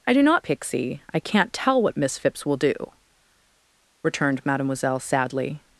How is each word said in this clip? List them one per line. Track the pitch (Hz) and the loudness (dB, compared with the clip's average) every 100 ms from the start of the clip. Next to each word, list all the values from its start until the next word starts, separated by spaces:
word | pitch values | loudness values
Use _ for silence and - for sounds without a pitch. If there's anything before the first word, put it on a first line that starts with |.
| - | 2
"I | |
do | 254 | 4
not | 285 330 | 6 4
Pixie. | - 143 - 127 127 143 - | 0 -6 -4 -4 -4 -8 -6
I | 165 | -6
can't | - 208 175 | 0 2 2
tell | - - 262 | 0 0 2
what | 208 - | 2 0
Miss | 139 - | -4 0
Phipps | 135 - | -4 -2
will | 147 143 | -4 0
do," | 147 - - _ _ _ _ _ _ _ _ _ _ _ | 0 0 -8 _ _ _ _ _ _ _ _ _ _ _
returned | 160 - 143 131 | -6 0 0 0
Mademoiselle | 143 139 135 135 135 131 | -2 -2 -2 -2 -2 -2
sadly. | - 139 127 135 127 151 _ | 0 0 0 -2 -4 -8 _